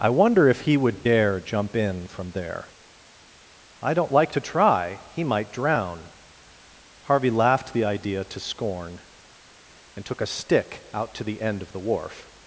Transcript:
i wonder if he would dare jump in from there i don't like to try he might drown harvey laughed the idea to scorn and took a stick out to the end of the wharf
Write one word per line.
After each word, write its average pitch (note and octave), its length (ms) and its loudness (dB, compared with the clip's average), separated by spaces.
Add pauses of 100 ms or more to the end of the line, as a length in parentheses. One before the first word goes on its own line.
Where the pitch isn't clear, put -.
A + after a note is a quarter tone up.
i G#2+ 60 4
wonder F#3 380 6
if B2 140 4
he D3+ 160 2
would B2 280 0
dare G#2+ 380 4
jump G#2 340 -4
in F#2+ 320 -2
from F2+ 240 -10
there E2+ 400 -8 (1120)
i C#3 120 -2
don't D#3+ 180 0
like D#3 200 4
to C#3+ 100 -2
try G2 640 0
he E3+ 160 -6
might G#2+ 300 -2
drown F#2+ 580 -2 (920)
harvey C3 260 2
laughed A#2 420 2
the A2+ 140 0
idea G2+ 400 -4
to - 120 -14
scorn F2+ 640 -8 (960)
and G2 100 -12
took - 160 -6
a G#2 60 -2
stick - 640 -2
out A2 220 -6
to A#2 80 -8
the G#2+ 180 -6
end G#2 220 -2
of - 80 -16
the F#2+ 80 -10
wharf F#2 500 -6 (160)